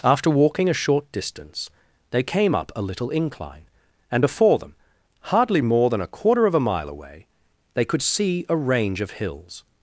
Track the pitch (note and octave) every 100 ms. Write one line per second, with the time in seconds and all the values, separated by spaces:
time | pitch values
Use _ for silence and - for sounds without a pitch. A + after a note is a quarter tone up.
0 | B2 C#3 E3 C#3+ D3+ - F#3 D#3+ - C#3+
1 | D3 G2+ - - D2 - - _ _ _
2 | _ B2 C3 F#3 G#3 G#2 - - G2 F#2
3 | B2 D#3 D#3+ - D2 C#2+ - _ _ _
4 | _ B2 C3 - A3 C#3+ - _ _ _
5 | _ _ - G#3 A#3+ F#3 A#2+ A#2 A#2+ A2
6 | F2 - G#3+ A#3+ G#3+ E3 A#2 F2+ D2 D2
7 | C#2+ D2+ _ _ _ _ _ - A#2 D#3
8 | - - G3+ F3+ - E3 C3 B2+ G#2 F#2+
9 | G#2 - G2 D2 E2 - _ _